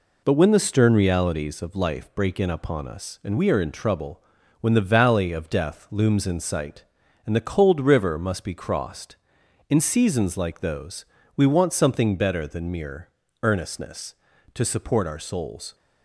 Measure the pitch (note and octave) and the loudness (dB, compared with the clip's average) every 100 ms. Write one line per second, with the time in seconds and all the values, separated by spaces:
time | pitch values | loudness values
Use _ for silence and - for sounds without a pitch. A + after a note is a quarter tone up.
0 | _ _ - C#3+ G3 G#3+ - - A#2 A2+ | _ _ 0 4 6 6 4 4 6 6
1 | F#2+ F2+ F2+ D#2 D2+ - E2+ F#2+ F2 C2+ | 6 4 2 0 -4 -8 -10 -4 -4 -4
2 | - - F#2+ - F#2 D#2+ - D#2+ C2 D2 | -8 -4 -2 -2 -4 -4 -6 -8 -10 -14
3 | - - - A2 G3+ A#2+ E2 - A2+ E2+ | -16 -14 -6 -2 0 0 -2 -4 -4 -4
4 | D2 D2 _ _ _ _ A2+ A2+ F#2+ A2+ | -6 -14 _ _ _ _ 2 2 4 4
5 | B2 A2 F#2 E2 D#2+ G2 D2+ - _ G#2 | 4 4 0 -4 -4 -2 -4 -8 _ -2
6 | A2 G#2 F#2+ E2 - F2 D2 - _ _ | 0 0 -2 -6 -6 -6 -8 -14 _ _
7 | _ _ - A2 - - G3 D#3+ C3+ C3+ | _ _ -4 -4 -2 2 4 4 4 4
8 | F#2+ D#2 F#2 F#2 G#2 E2+ - E2+ C2 - | 4 -2 -4 -6 -8 -10 -4 -4 -6 -14
9 | - _ _ _ _ _ _ D3 - A#3+ | -20 _ _ _ _ _ _ 0 2 2
10 | B3 C3 F#2+ F2+ E2+ - F2 D2 D2 - | 2 2 -2 -2 -6 -4 -6 -6 -10 -16
11 | - _ _ - C#3 D#3 F3+ - C#3+ - | -20 _ _ 2 4 4 2 2 0 2
12 | A2 F#2 G2 F2+ D2+ F2 E2+ F2 D2 C#2 | 0 0 -2 -2 -6 -8 -6 -6 -8 -12
13 | - _ _ _ A2+ G2 D#2 - D#2 - | -18 _ _ _ -2 0 -4 -12 -14 -14
14 | - _ _ _ _ - A#2 A2 - A#2 | -18 _ _ _ _ -4 -4 -4 -2 -2
15 | E2+ D#2 - F#2 C#2 G#1 - _ _ _ | -2 -8 -8 -8 -8 -12 -18 _ _ _